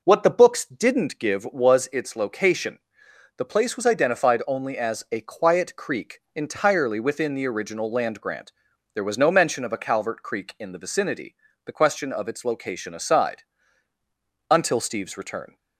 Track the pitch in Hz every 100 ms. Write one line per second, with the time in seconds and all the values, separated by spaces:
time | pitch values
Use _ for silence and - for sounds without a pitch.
0 | - 202 196 - 240 - - 135 233 262
1 | 156 - 107 98 117 135 123 131 127 135
2 | - 113 101 - 190 170 107 - _ _
3 | _ _ _ _ - 208 247 - 233 202
4 | 135 117 127 120 - 135 131 127 117 110
5 | - 113 - - 165 180 175 - - 123
6 | - - _ - 151 - 202 190 127 107
7 | 123 143 156 135 135 107 104 107 110 120
8 | 117 104 90 67 - _ _ _ _ -
9 | 101 107 147 190 160 - 120 110 - 113
10 | 107 110 - 107 90 - 101 90 90 -
11 | 190 92 60 _ _ _ - - 151 -
12 | 139 110 104 95 120 113 113 90 90 82
13 | - 151 82 - _ _ _ _ _ _
14 | _ _ _ _ _ 165 160 120 - 104
15 | 92 - - 92 - _ _